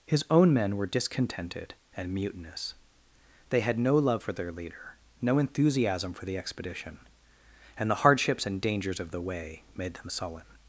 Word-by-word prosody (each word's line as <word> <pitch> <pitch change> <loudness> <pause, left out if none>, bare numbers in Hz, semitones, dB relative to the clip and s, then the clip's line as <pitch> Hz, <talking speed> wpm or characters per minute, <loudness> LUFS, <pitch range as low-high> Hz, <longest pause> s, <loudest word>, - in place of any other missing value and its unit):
His 155 -2 +2
own 165 +1 +8
men 105 -6 +2
were 100 0 -2
discontented 120 -5 -3 0.2
and 90 0 -6
mutinous. 95 -4 -6 0.7
They 125 -2 +3
had 115 +1 0
no 130 +4 +4
love 130 -8 +3
for - - -5
their 85 0 -7
leader, 85 -1 -13 0.2
no 125 +3 +3
enthusiasm 130 - +2
for - - -13
the 95 0 -4
expedition, 90 - -9 0.8
and 110 0 -1
the 105 - +3
hardships 140 0 +5
and 95 -1 -3
dangers 95 -3 -2
of 85 -2 -8
the 90 - -6
way 80 -4 -8
made 90 -2 -7
them - - -14
sullen. 85 -2 -6
100 Hz, 170 wpm, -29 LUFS, 90-130 Hz, 0.8 s, own